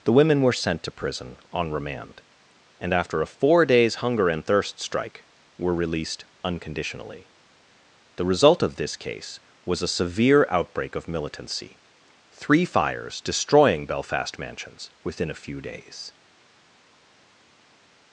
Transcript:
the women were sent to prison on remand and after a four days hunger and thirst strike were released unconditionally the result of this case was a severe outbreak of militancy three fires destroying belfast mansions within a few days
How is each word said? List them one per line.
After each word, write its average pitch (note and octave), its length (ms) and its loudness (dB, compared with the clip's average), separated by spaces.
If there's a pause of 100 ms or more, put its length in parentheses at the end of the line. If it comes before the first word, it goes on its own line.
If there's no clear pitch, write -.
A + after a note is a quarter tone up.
the A2+ 100 4
women D3 280 6
were B2+ 120 4
sent - 300 -2
to - 80 -10
prison - 440 -8 (180)
on E2+ 180 -4
remand C#2+ 520 -8 (560)
and F2+ 140 -2
after F2 280 0
a D#2 60 0
four D#3+ 380 4
days A#2+ 300 4
hunger A2+ 340 0
and D#2+ 160 -2
thirst G2+ 340 0
strike - 460 -8 (320)
were F2 180 0
released E2 480 -4 (220)
unconditionally D#2+ 800 -8 (880)
the F2+ 100 -2
result F#2+ 380 6
of D2+ 140 -2
this D2 180 -6
case - 460 -12 (240)
was F2+ 180 -2
a F2 60 -2
severe A#2 600 2
outbreak D#2+ 460 -4
of D#2 140 -8
militancy D2 720 -8 (520)
three D#3 320 2
fires C2 580 -2
destroying F#2 680 4
belfast C#2+ 520 -6
mansions - 520 -14 (120)
within E2+ 260 -4
a C#2+ 120 -12
few D2 200 -10
days - 520 -16 (2000)